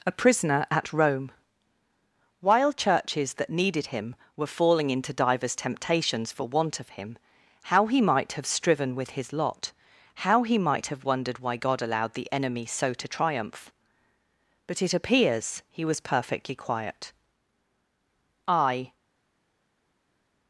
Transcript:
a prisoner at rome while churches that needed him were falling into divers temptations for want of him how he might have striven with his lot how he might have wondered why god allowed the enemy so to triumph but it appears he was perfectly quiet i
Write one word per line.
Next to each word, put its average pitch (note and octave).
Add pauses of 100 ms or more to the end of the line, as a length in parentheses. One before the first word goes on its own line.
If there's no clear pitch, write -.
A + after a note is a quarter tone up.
a F#3
prisoner D#3+
at -
rome C#3 (1080)
while A#3+
churches -
that -
needed E3
him A#2 (200)
were D3
falling E3
into C3
divers B2+
temptations B2+
for C3
want D3+
of -
him G#2+ (460)
how G3
he B3+
might C#3+
have -
striven C#3+
with B2+
his C3
lot C#3+ (440)
how G#3+
he A#3
might D#3+
have C3+
wondered C3
why B2
god C3
allowed A2+
the -
enemy B2
so B2+
to -
triumph C#3+ (920)
but -
it F3+
appears F3
he -
was D#3+
perfectly -
quiet - (1400)
i C3 (1600)